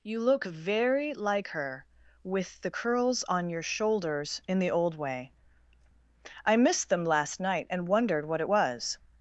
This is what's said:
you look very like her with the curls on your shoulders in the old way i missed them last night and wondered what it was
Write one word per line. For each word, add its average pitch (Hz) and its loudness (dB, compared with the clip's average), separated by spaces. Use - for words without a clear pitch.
you 220 -6
look 262 2
very 226 0
like 208 -2
her 139 -6
with 185 -4
the 180 -4
curls 247 0
on 180 0
your 165 -6
shoulders 170 -2
in 190 0
the 180 2
old 170 2
way 131 -6
i 214 6
missed 277 4
them 175 2
last 151 0
night 185 -2
and 180 -4
wondered 180 2
what 160 -2
it 160 -2
was 143 0